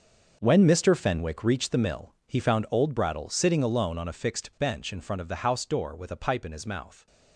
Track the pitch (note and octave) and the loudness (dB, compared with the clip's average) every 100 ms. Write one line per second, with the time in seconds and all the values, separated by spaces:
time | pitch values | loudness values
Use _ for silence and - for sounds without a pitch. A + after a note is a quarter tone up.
0 | _ _ _ _ G#2+ F3 F3 E3+ - F3 | _ _ _ _ 4 8 8 6 4 4
1 | G#2 E2 E2 D#2+ A2+ C3 - C3+ G2+ C#2+ | 2 0 -4 -2 0 0 0 0 0 -2
2 | - _ _ B2+ B2 A2 G#2 A2+ D3+ A#2 | -10 _ _ -2 2 0 2 0 2 0
3 | F2 D#2 D#2 - F3+ E3 B2 A#2+ F#2 E2 | -2 -2 -6 0 2 2 0 0 -2 -4
4 | E2+ - A#2+ - - _ C#3+ F2+ - F#2+ | -6 -4 -6 -6 -12 _ -4 -4 -10 -10
5 | - F#2+ E2+ F2 A#2+ B2+ - D3 D2+ D#2+ | -8 -8 -6 -2 -2 -2 -2 -4 -4 -10
6 | F2 E2+ - B2+ E2+ D#2 G#2+ F#2 B1 - | -12 -6 -4 -4 -6 -10 -8 -10 -10 -20
7 | _ _ _ | _ _ _